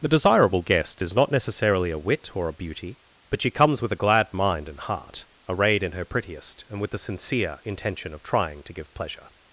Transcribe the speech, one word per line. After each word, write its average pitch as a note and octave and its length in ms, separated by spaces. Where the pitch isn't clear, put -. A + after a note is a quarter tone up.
The D#3 160
desirable C#3+ 460
guest - 400
is F2+ 120
not B2 160
necessarily G#2 640
a D#2 80
wit G2 380
or F2 100
a D#2+ 60
beauty E2 480
but - 120
she C3 100
comes D3+ 300
with A2 120
a F#2 80
glad G#2+ 320
mind F2+ 360
and D2 100
heart, - 480
arrayed G2 340
in F2 80
her F2 140
prettiest - 640
and G2+ 120
with G#2 100
the G#2 80
sincere F#2+ 640
intention F#2+ 480
of D2+ 100
trying D#2 400
to - 100
give - 220
pleasure. - 340